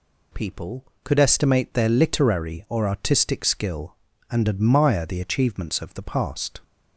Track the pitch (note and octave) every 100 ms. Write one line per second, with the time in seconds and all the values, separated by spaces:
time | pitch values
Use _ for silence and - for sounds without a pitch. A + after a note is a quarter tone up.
0 | _ _ _ - G2+ - F2+ B2+ _ _
1 | - C#3+ C#3 - C#3 C3 - - A2 A#2
2 | D#3+ - C3 F2+ D#2+ E2+ - A2+ G#2 G2+
3 | - C#3 - - - - G2+ D#2+ F#2 _
4 | _ _ _ A#2+ G#2+ G2 A2 C#3 D3+ F#2+
5 | E2 F2+ - - B2+ - D#2+ - E2 -
6 | - C#3 F2+ C#2 - - _ _ _